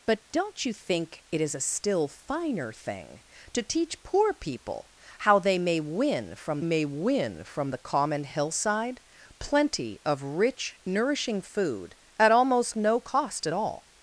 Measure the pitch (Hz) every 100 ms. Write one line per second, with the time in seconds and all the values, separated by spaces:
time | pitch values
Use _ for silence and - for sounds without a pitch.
0 | - 220 - 302 415 - - 208 - 175
1 | 160 - _ 160 151 143 - - 202 185
2 | 143 - - 302 330 208 120 - - 98
3 | 65 69 - - - - 226 320 330 -
4 | - 381 427 - - 131 - - - -
5 | - - 214 202 190 185 180 165 151 170
6 | 294 156 95 90 - 147 165 160 147 143
7 | 202 269 123 82 92 - 139 131 - 147
8 | 147 147 139 156 147 - 220 214 233 254
9 | - - - - - 285 294 - 117 98
10 | - 139 139 156 233 - - - 190 196
11 | 254 285 - 202 - - 180 104 85 -
12 | - - 220 233 262 247 240 226 208 233
13 | - 269 269 - 160 175 196 - - -